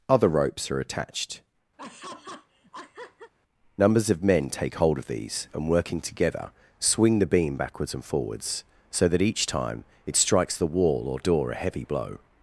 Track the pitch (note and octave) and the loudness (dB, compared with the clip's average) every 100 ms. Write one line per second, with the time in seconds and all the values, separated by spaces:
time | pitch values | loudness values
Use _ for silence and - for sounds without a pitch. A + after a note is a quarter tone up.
0 | - C3 G#2 D#2 C#2 - - C2+ C2 - | 4 4 6 4 0 -2 -6 -6 -4 -8
1 | - - - - _ _ _ _ C4+ - | -8 -8 -10 -12 _ _ _ _ -20 -16
2 | - - - - _ _ _ - - - | -16 -16 -16 -20 _ _ _ -20 -18 -18
3 | A#4+ _ A4+ _ _ _ _ - G2+ A2 | -18 _ -20 _ _ _ _ 2 4 4
4 | G#2 E2+ G2 F2 C2+ - C2+ - E2 C#2 | 2 2 4 2 0 -4 -6 0 2 2
5 | B1+ A1+ G#1+ - - D2 D#2 E2+ - E2 | -4 -8 -6 -10 -8 -6 0 0 0 -6
6 | - - E2+ - - _ _ _ - - | -8 -2 -2 -2 -12 _ _ _ -2 4
7 | A2+ A2 F2+ F2+ D#2 C2+ B1+ - D2 C2 | 4 4 4 2 2 -2 -6 -6 -6 -6
8 | - D2 A1 G#1+ - - _ _ _ - | -4 -4 -4 -8 -8 -10 _ _ _ 2
9 | F2+ F2 G#2 - - C#2+ A#1 A1+ - _ | 2 4 2 0 -2 -2 -4 -6 -12 _
10 | - - - G2 E2 - E2+ F2 F2 C2 | -4 0 4 4 2 0 0 2 2 2
11 | B1 C2 F#2 D#2+ B1 A1+ F#2 D2+ - C#2+ | -2 -2 2 2 0 -4 -6 -6 -6 -6
12 | G1+ G1+ _ _ | -6 -12 _ _